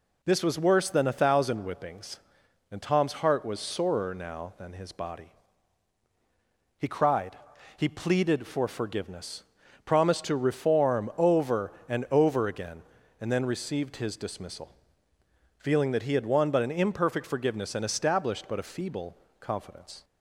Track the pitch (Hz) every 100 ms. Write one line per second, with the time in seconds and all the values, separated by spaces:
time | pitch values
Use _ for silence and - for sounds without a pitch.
0 | _ _ - 185 170 156 170 190 185 156
1 | 135 - 139 139 127 110 95 90 87 90
2 | - - _ _ _ _ _ 101 - 147
3 | 139 - 160 139 113 104 - - 180 135
4 | 95 92 85 82 87 - 90 90 92 -
5 | 87 82 82 _ _ _ _ _ _ _
6 | _ _ _ _ _ _ _ _ 143 -
7 | 147 127 92 - - - - - 151 -
8 | 165 185 170 147 120 139 123 - 110 104
9 | 95 90 - - _ _ _ - - 156
10 | 165 165 - 143 123 - 160 160 139 120
11 | 107 - 170 165 135 113 98 - - 120
12 | 127 139 156 135 107 98 87 82 - _
13 | _ _ 113 127 127 113 - 147 139 -
14 | 113 - 101 - 90 - - _ _ _
15 | _ _ _ _ _ _ 139 151 139 120
16 | 120 135 110 139 151 139 120 160 190 180
17 | 170 165 - 135 127 107 98 110 107 -
18 | 151 170 135 101 - 101 - - 185 107
19 | 87 - _ _ - 104 - - 92 -
20 | _ _